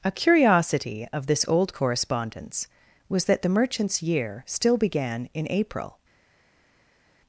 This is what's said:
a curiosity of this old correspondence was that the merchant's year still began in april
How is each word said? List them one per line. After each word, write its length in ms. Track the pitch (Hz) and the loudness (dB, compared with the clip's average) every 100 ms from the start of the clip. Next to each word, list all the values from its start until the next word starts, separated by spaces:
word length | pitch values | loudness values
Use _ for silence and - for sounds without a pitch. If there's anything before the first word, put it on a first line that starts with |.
a 80 | 190 | -4
curiosity 960 | - - 339 247 175 165 151 117 107 117 | 0 4 6 6 4 2 -2 -4 -10 -8
of 140 | 147 135 | -6 -2
this 180 | 151 - | -2 2
old 280 | 165 190 | 2 0
correspondence 920 | - 131 123 - 123 113 - 73 - - _ _ _ _ | 0 -2 0 -2 -4 -4 -10 -10 -10 -12 _ _ _ _
was 160 | 185 | -2
that 160 | 170 - | 2 2
the 80 | 180 | 2
merchant's 520 | 196 254 - 202 - | 2 0 -2 -4 -2
year 440 | 160 165 113 104 - | -2 -2 -2 -10 -10
still 300 | - 233 240 | 0 2 2
began 500 | 208 147 127 117 123 | 2 0 -4 -6 -6
in 120 | 156 156 | -6 -2
april 500 | 190 214 - - - _ _ _ _ _ _ _ _ _ _ _ _ | -2 -2 -6 -10 -14 _ _ _ _ _ _ _ _ _ _ _ _